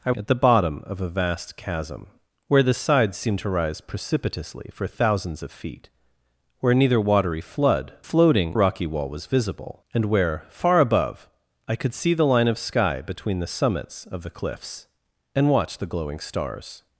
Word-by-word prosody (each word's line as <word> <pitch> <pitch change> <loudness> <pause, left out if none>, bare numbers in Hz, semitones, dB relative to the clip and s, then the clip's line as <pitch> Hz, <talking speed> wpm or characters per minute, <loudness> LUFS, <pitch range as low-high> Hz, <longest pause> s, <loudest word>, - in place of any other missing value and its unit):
I 125 - +1
at 105 0 -9
the 125 -1 +1
bottom 100 - +4
of 100 -1 -8
a 90 - -3
vast 90 -1 -3
chasm, 80 -2 -7 0.4
where 140 -1 +6
the 125 0 +3
sides 120 - +2
seemed 105 -5 -2
to 105 - -4
rise 80 -4 -2
precipitously - - -5
for - - -5
thousands 100 -9 -1
of - - -10
feet, - - -13 0.7
where 125 -1 +4
neither 125 -3 +5
watery 100 -6 +2
flood 140 - 0
floating 115 - +3
rocky 95 -3 +2
wall 75 -3 -4
was 75 +2 -9
visible, 125 -7 -3
and 115 -2 +1
where, 90 -7 +1
far 175 -1 +3
above, 115 -6 +1 0.4
I 110 - -1
could 125 0 -3
see 170 - +1
the 165 -2 +3
line 120 -3 +4
of 115 -1 +1
sky 105 - 0
between 95 +6 -5
the 85 - -4
summits - - -3
of - - -10
the - - -8
cliffs, - - -9 0.5
and 140 +1 +4
watch 135 - +1
the 100 - -5
glowing 80 -4 -6
stars. - - -7
105 Hz, 175 wpm, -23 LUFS, 85-125 Hz, 0.7 s, where